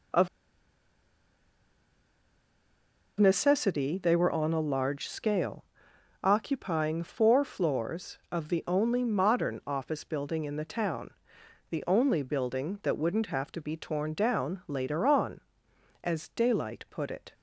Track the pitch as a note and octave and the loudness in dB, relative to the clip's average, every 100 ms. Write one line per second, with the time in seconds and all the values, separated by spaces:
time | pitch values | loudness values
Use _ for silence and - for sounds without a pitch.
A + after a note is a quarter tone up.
0 | _ D#3+ F3+ _ _ _ _ _ _ _ | _ 0 0 _ _ _ _ _ _ _
1 | _ _ _ _ _ _ _ _ _ _ | _ _ _ _ _ _ _ _ _ _
2 | _ _ _ _ _ _ _ _ _ _ | _ _ _ _ _ _ _ _ _ _
3 | _ - G3 F#3+ C#4+ C#4+ G#3 D3+ C3+ F#3 | _ 4 4 6 2 2 2 0 -2 0
4 | F3+ E3+ F3 D#3+ D#3 D#3+ D#3 C3+ C3 C#3 | 2 4 4 2 0 0 0 0 0 -2
5 | - - G#3+ G#3 A#2+ - _ _ - _ | -8 -4 0 0 0 -4 _ _ -20 _
6 | _ _ F#3+ G#3 - C#4 - D#3+ D#3 D#3+ | _ _ 0 0 0 -6 -2 -2 0 -2
7 | E3+ - A3 B3+ C#4+ - E3 C3 A2+ E3+ | -6 2 4 4 2 0 0 0 -2 -6
8 | - - _ F3 D3+ E3+ - F#3 A#3 B3 | -10 -18 _ -6 -2 -4 0 0 2 0
9 | A#3+ G3+ G3 A#3 C#3 A2 - C#3 - D#3 | 0 2 2 2 0 -4 -4 -4 -4 -8
10 | - D3 C#3+ D#3+ D3 D3 D#3 - G#3 B2 | -4 -4 -2 -4 -2 -4 -6 -2 -2 -4
11 | - _ _ - - - _ D#3+ D#3+ G3 | -8 _ _ -20 -20 -20 _ -4 2 2
12 | C#4 E3+ C3 C#3+ B2+ C3 D3 G3+ D3+ - | 4 2 0 -2 0 -2 -4 -2 -2 0
13 | D#3+ G3+ A3 C#3 C3+ E3 D3+ D#3+ - D3+ | 0 0 -2 -4 -4 -6 -6 -8 -4 -4
14 | D3+ D#3 A3+ F#3+ C3+ F#3 - C#3 C3 D3+ | -2 0 0 0 -2 -6 -4 -4 -2 0
15 | A#3+ C#4+ A#2+ - _ _ _ _ _ _ | 2 2 0 -6 _ _ _ _ _ _
16 | - D#3+ - - A#3+ G3+ A2 A#2 - - | -4 -4 -4 0 2 2 -2 -8 -10 -6
17 | C#3+ - - _ | -6 -6 -10 _